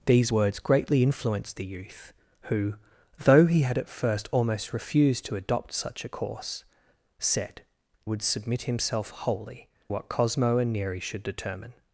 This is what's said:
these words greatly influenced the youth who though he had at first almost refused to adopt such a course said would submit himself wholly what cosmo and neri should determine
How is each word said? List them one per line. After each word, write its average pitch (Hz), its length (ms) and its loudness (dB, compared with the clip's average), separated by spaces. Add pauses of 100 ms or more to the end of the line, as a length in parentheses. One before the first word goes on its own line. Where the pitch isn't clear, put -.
these 123 280 4
words 104 280 2
greatly 139 440 2
influenced 117 540 -2
the 98 80 -8
youth 95 480 -14 (300)
who 104 320 -2 (440)
though 147 280 8
he 165 160 4
had 127 140 0
at - 120 -4
first 110 420 -2
almost 117 420 0
refused 139 540 2
to - 80 -4
adopt - 380 -4
such - 320 -8
a - 40 -10
course - 560 -8 (540)
said - 440 -2 (400)
would 107 180 -4
submit 113 420 -2
himself 117 460 -4
wholly 113 580 -6 (200)
what 101 200 -6
cosmo 120 500 2
and 120 160 0
neri 98 260 -4
should 104 240 -8
determine 101 500 -8 (200)